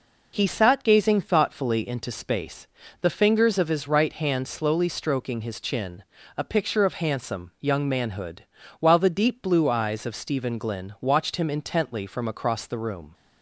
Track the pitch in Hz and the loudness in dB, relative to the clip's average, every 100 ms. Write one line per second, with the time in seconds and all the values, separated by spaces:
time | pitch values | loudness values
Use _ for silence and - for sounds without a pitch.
0 | _ _ _ - 196 - 220 269 - 180 | _ _ _ -2 -2 4 4 4 4 4
1 | 208 208 - 165 143 - 127 113 101 123 | 6 2 4 2 2 0 0 0 0 -6
2 | - - - 110 80 - - _ - - | -6 -10 -4 -4 -4 -14 -20 _ -20 -2
3 | 175 - 208 220 233 190 156 156 139 151 | -2 2 4 4 4 2 0 0 2 2
4 | 156 - 151 131 131 - 151 165 175 - | 2 -2 -2 -2 -4 -2 0 0 -2 -2
5 | 156 135 - 117 113 - - 127 95 87 | -2 -2 -2 -6 -6 -8 -6 -4 -6 -10
6 | - - - - - 214 - 214 196 - | -18 -20 -12 -8 -2 -2 0 0 0 0
7 | 165 135 - 95 87 _ 139 139 143 131 | -2 -2 -4 -8 -8 _ 0 0 2 0
8 | 120 101 87 82 _ _ - - 160 170 | -2 -4 -8 -10 _ _ -20 0 4 6
9 | 185 170 226 240 190 175 147 117 107 110 | 4 2 0 0 0 2 4 2 0 -2
10 | 120 - - 135 120 117 113 95 95 104 | -6 -8 -4 -4 -2 -4 -4 -6 -8 -6
11 | 127 147 - - 160 147 - 170 143 113 | 0 0 0 -4 -2 -2 -2 -2 -2 -4
12 | 98 - 117 - 123 110 - 117 113 92 | -6 -4 -4 -2 -2 -2 -4 -6 -4 -6
13 | 76 80 _ _ | -12 -20 _ _